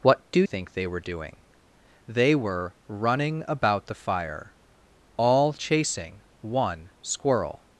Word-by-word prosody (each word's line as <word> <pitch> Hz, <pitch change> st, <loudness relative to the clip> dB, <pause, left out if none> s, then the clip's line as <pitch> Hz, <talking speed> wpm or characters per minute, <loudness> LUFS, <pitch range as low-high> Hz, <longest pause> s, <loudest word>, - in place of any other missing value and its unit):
What 135 Hz, 0 st, +7 dB
do 180 Hz, -, +6 dB
think 95 Hz, -, -3 dB
they 95 Hz, 0 st, -2 dB
were 90 Hz, 0 st, -5 dB
doing? 85 Hz, -3 st, -9 dB, 0.7 s
They 125 Hz, +6 st, +5 dB
were 95 Hz, -7 st, -3 dB
running 130 Hz, +9 st, 0 dB
about 105 Hz, -10 st, +1 dB
the -, -, -8 dB
fire -, -, -5 dB, 0.6 s
all 130 Hz, +6 st, +5 dB
chasing 105 Hz, -, -1 dB, 0.2 s
one 110 Hz, -8 st, -2 dB
Squirrel. -, -, -1 dB
115 Hz, 125 wpm, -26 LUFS, 90-145 Hz, 0.7 s, What